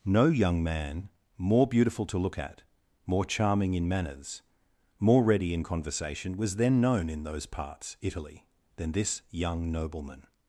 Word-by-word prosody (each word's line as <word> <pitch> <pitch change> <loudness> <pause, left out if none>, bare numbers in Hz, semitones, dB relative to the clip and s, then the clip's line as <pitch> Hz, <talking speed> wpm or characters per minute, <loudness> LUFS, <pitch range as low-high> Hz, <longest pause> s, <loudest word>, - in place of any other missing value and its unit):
No 105 +7 +6
young 100 - +3
man 80 +3 -4 0.3
more 110 +9 +5
beautiful 115 -2 +2
to 100 - -4
look 90 -1 -2
at, - - -9 0.4
more 95 +2 +1
charming 100 -2 +1
in 85 -1 -1
manners, 85 -7 -4 0.6
more 120 +5 +7
ready 100 -6 +3
in 85 -1 -2
conversation, 85 +3 -5
was 105 -3 -2
then 125 +2 +4
known 120 -10 +2
in 75 -1 -7
those 75 -1 -7
parts - - -10
Italy 85 -6 -8 0.3
than 80 -2 -5
this 105 0 -1
young 85 -1 -3
nobleman. 80 -3 -7
90 Hz, 155 wpm, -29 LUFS, 80-105 Hz, 0.6 s, more